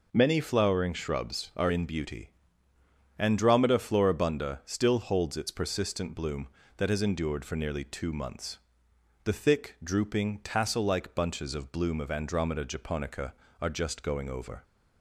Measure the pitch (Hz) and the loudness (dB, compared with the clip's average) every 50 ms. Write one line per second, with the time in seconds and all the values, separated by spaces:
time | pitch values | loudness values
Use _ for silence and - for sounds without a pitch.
0 | _ _ - 110 123 147 160 156 143 - - 117 107 101 95 92 90 90 80 - | _ _ 4 6 6 6 6 2 0 2 4 4 6 6 4 4 2 0 -2 -4
1 | - - 78 62 60 58 - - - - _ - 87 90 87 87 85 76 80 78 | -2 -2 -2 -2 -2 -4 -6 -8 -10 -8 _ 0 2 2 2 2 0 -2 -4 -4
2 | 71 - - 55 - - _ _ _ _ _ _ _ _ _ _ _ _ _ _ | -4 -6 -8 -12 -14 -16 _ _ _ _ _ _ _ _ _ _ _ _ _ _
3 | _ _ _ - 104 110 110 98 107 117 117 123 127 123 127 113 - - 107 104 | _ _ _ 0 2 2 2 4 6 6 6 6 6 4 4 2 2 2 2 4
4 | 98 95 90 73 87 82 80 69 73 69 69 71 - - - - 120 120 123 117 | 4 4 4 2 0 0 0 -2 -4 -6 -6 -8 -10 -12 -2 2 2 4 4 2
5 | - - 101 92 87 78 - 78 73 - - - 90 - - - 95 - - - | 0 0 0 0 0 0 -2 -8 -8 -8 -6 -6 -6 -4 -2 -4 -4 -4 -4 -6
6 | 95 82 80 80 80 78 71 69 71 - _ _ _ _ _ - 98 92 107 98 | -8 -6 -6 -4 -4 -4 -4 -4 -8 -10 _ _ _ _ _ -2 0 0 2 0
7 | 107 104 92 80 82 76 73 71 - - 82 78 76 73 71 71 69 - - - | 2 0 0 0 0 -2 -2 -4 -4 -4 -4 -2 -2 -2 -4 -4 -6 -8 -8 -6
8 | - 87 78 73 67 62 - - - - - - _ _ _ _ _ _ _ _ | -4 -4 -4 -4 -6 -8 -10 -12 -12 -12 -14 -14 _ _ _ _ _ _ _ _
9 | _ _ _ _ _ 107 101 - - 147 147 143 - - - _ 85 82 92 104 | _ _ _ _ _ -2 -2 2 4 4 4 4 2 -16 -16 _ -6 0 2 2
10 | 107 104 107 104 101 104 104 101 _ - - 110 110 107 - 120 107 98 95 92 | 2 2 0 -2 0 -2 -4 -6 _ -2 0 0 0 2 0 0 2 2 0 0
11 | - - _ 87 87 87 82 - 78 67 69 76 69 69 - 85 87 85 80 78 | -2 -4 _ -2 -2 0 -2 -6 -8 -6 -6 -8 -8 -6 -2 0 0 0 0 -2
12 | 73 69 78 76 78 73 85 82 82 82 78 78 71 69 - 78 _ - 90 78 | -2 -4 -4 -4 -4 -2 0 0 0 0 -2 -4 -4 -6 -8 -12 _ -4 -4 -4
13 | 71 67 - - 69 67 - _ _ _ _ _ - 85 73 - 85 78 - - | -4 -6 -6 -8 -8 -8 -8 _ _ _ _ _ -6 -4 -2 -2 -4 -4 -4 -6
14 | - 78 73 69 69 65 65 64 62 - - - - _ _ _ _ _ _ _ | -4 -4 -4 -2 -4 -6 -6 -8 -8 -10 -14 -14 -16 _ _ _ _ _ _ _